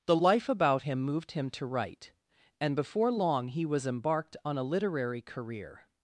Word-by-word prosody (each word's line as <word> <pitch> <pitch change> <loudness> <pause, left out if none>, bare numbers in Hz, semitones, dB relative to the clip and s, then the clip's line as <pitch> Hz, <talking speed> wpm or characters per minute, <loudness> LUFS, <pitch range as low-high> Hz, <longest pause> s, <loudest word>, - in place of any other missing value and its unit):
The 170 - +7
life 190 +9 +5
about 135 - +4
him 135 -1 -2
moved 150 +4 -2
him 140 -5 -3
to 120 +3 -6
write, 125 -5 -5 0.5
and 145 -1 +1
before 210 - +2
long 160 - +1
he 165 +6 -2
was 145 -3 -1
embarked 155 +6 -1
on 145 -1 -2
a 130 - -1
literary 135 - -1
career. 115 -5 -11
145 Hz, 180 wpm, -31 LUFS, 130-165 Hz, 0.5 s, The